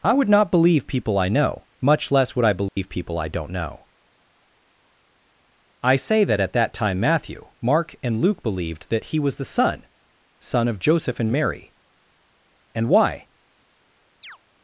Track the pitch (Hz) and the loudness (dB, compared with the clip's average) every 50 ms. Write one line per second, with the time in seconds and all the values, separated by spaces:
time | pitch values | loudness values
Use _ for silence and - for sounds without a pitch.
0 | - 175 254 277 269 202 208 208 208 175 - 170 165 175 175 143 - - - 127 | 2 2 2 2 4 4 4 4 4 4 2 4 4 4 4 2 0 -2 -4 -4
1 | - 117 101 98 92 92 104 143 143 - - - _ _ _ _ - 135 151 147 | -2 0 0 0 2 2 2 2 0 0 -2 -6 _ _ _ _ 2 2 2 2
2 | - - 139 135 131 - - 123 117 110 101 90 101 98 _ 101 92 _ - 98 | 2 0 2 2 2 0 0 2 2 2 2 0 -2 -4 _ -6 -6 _ -6 -8
3 | 85 - 85 82 80 80 - 85 76 - 90 90 82 73 64 - - _ _ _ | -6 -4 -4 -4 -4 -4 -4 -6 -6 -4 -6 -6 -6 -6 -8 -14 -20 _ _ _
4 | _ _ _ _ _ _ _ _ _ _ _ _ _ _ _ _ _ _ _ _ | _ _ _ _ _ _ _ _ _ _ _ _ _ _ _ _ _ _ _ _
5 | _ _ _ _ _ _ _ _ _ _ _ _ _ _ _ _ - 127 135 131 | _ _ _ _ _ _ _ _ _ _ _ _ _ _ _ _ 0 2 2 2
6 | - - 214 220 208 139 110 98 95 - - 123 117 - - - 113 101 92 92 | 2 0 2 2 2 2 2 0 0 0 0 0 -2 0 -2 -4 -2 -2 0 0
7 | 107 139 165 156 - - - - - - _ _ - 120 143 165 160 - - _ | 0 0 0 0 -2 -8 -16 -16 -16 -20 _ _ -2 0 0 0 -2 -4 -12 _
8 | - 123 110 110 139 202 214 - - 120 98 92 87 80 80 - - _ 113 110 | -4 -4 -2 0 0 0 -2 -2 -4 -4 -4 -2 -4 -4 -6 -8 -6 _ -4 -4
9 | - - - 156 143 143 135 - 135 - - - 254 - - 123 - _ _ _ | -4 -4 -4 -2 -2 -2 -4 -2 -4 -2 0 0 0 0 -2 -6 -14 _ _ _
10 | _ _ _ _ _ _ _ _ - - - 120 117 120 110 95 - 143 170 165 | _ _ _ _ _ _ _ _ -8 -2 0 0 0 0 -2 -2 0 0 0 2
11 | - - 120 - 117 110 117 147 147 98 71 - - _ _ _ _ _ _ _ | 0 -4 -4 -2 -2 -2 0 0 -2 -2 -4 -6 -14 _ _ _ _ _ _ _
12 | _ _ _ _ _ _ _ _ _ _ _ _ _ _ _ 113 113 117 160 220 | _ _ _ _ _ _ _ _ _ _ _ _ _ _ _ -4 0 2 4 4
13 | 208 104 76 - - _ _ _ _ _ _ _ _ _ _ _ _ _ _ _ | 4 2 -2 -8 -14 _ _ _ _ _ _ _ _ _ _ _ _ _ _ _
14 | _ _ _ _ - - - _ _ _ _ _ | _ _ _ _ -20 -20 -20 _ _ _ _ _